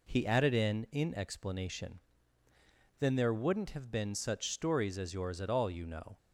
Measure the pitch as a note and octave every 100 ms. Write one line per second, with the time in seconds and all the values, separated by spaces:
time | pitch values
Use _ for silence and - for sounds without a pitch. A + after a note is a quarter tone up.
0 | - B2 G#2 A#2+ C#3+ A#2 G#2+ G#2+ A2+ C#3+
1 | E3 G#2 F#2+ - G2+ F#2 F#2 - F#2+ -
2 | _ _ _ _ _ _ _ _ _ _
3 | C#3 C3 A#2+ A2 C#3 G3 G3 D3+ B2+ A2
4 | G#2 G#2 - G#2+ - - D#3+ D3+ G2+ F#2
5 | F2+ F#2+ F2+ F2+ F#2+ B2+ G#2 F2 E2+ D#2+
6 | - G#2 _